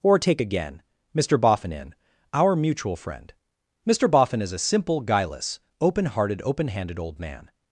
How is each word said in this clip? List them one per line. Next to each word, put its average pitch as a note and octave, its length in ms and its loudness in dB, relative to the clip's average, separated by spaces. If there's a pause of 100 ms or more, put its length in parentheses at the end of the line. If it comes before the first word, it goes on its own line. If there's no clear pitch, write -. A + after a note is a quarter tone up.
Or G3 140 6
take E3+ 240 2
again F2 420 -4 (320)
Mister D3+ 220 2
Boffin A2 380 2
in C#2+ 200 -12 (380)
"Our F3 240 2
Mutual D3+ 400 -2
Friend." - 380 -14 (500)
Mister A3+ 240 2
Boffin C3 360 4
is F2+ 100 -6
a F2+ 60 -8
simple, E3+ 420 -2
guileless, G2 580 -2 (220)
open F3+ 240 2
hearted, G#2 380 0
open C#3+ 240 -2
handed F2+ 320 -6
old D#2+ 180 -8
man. D2 320 -12 (220)